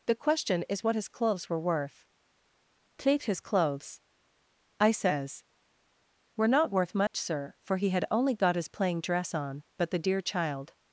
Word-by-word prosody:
The 230 - +4
question 260 - +1
is 200 +2 -2
what 225 0 +2
his 215 -3 -2
clothes 220 -6 -1
were 165 -1 -1
worth.'' 160 -4 -3 0.9
take 280 +1 +2
His 205 -5 0
clothes' 150 -8 0 0.8
I 210 +1 +7
says' 150 -10 0 0.9
were 220 0 +3
not 290 +7 +5
worth 185 0 0
much 200 +1 +1
sir 145 -4 -3
for 190 - -1
he 200 +1 +1
had 185 -3 +1
only 255 +4 +3
got 185 -4 +3
his 170 -3 -2
playing 180 -4 -1
dress 175 0 -1
on, 140 -1 -5
but 175 -3 -1
the 180 - 0
dear 190 +3 +1
child 160 -7 -3
185 Hz, 170 wpm, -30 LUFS, 165-215 Hz, 0.9 s, I